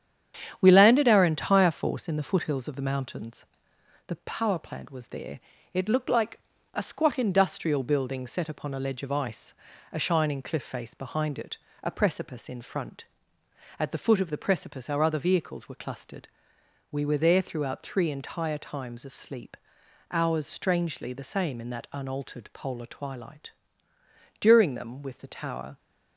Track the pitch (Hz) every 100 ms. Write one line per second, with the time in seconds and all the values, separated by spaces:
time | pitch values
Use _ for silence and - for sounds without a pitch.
0 | _ _ _ - - - 185 185 208 254
1 | 262 208 175 156 - 196 180 - - -
2 | - 151 143 180 - 139 127 135 139 139
3 | 131 135 113 - - _ _ _ _ _
4 | - 170 - - 226 175 - 135 127 131
5 | 123 135 127 143 _ _ _ 180 190 247
6 | - - 220 - _ _ _ - - -
7 | 302 254 220 175 185 - 165 143 123 147
8 | 127 131 127 - 160 147 143 135 135 127
9 | 127 143 123 - - _ - - - 151
10 | - 165 151 139 - 151 - 123 117 -
11 | 131 156 151 127 - - _ _ - -
12 | 190 - - 120 - 123 - 147 120 -
13 | - _ _ _ _ _ - - 151 -
14 | - 202 170 151 - 185 - 135 120 147
15 | 156 147 165 185 - 131 - 127 - 123
16 | - - - _ _ _ _ _ _ 147
17 | 147 147 160 185 180 156 139 131 - -
18 | 170 139 - - 160 151 - 143 123 120
19 | 127 - - 131 117 - _ _ _ _
20 | _ 170 165 160 147 - 196 175 170 -
21 | 127 127 135 196 175 120 117 120 - 143
22 | 135 135 135 127 - - 139 120 117 -
23 | 139 131 113 143 - _ _ _ _ _
24 | _ _ _ _ 208 233 175 120 117 131
25 | 139 - - - 143 127 131 139 _ _
26 | _